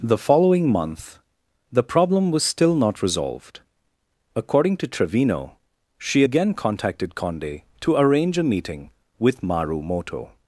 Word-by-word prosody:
The 115 -1 +2
following 170 +9 +4
month, 80 - -3 0.5
the 125 0 +3
problem 185 +2 +2
was 155 -1 +1
still 165 0 +3
not 105 - 0
resolved. 90 -4 -4 0.8
According 185 +7 +1
to 160 - -5
Trevino, 95 - -1 0.4
she 140 - +2
again 160 +10 +3
contacted 95 -4 -4
Conde 80 -4 -7 0.2
to 165 - +1
arrange 145 +6 +3
a 170 - +1
meeting 75 - -4 0.3
with 125 +1 +1
Maru 80 -4 -3
moto. 85 +1 -7
120 Hz, 130 wpm, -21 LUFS, -, 0.8 s, following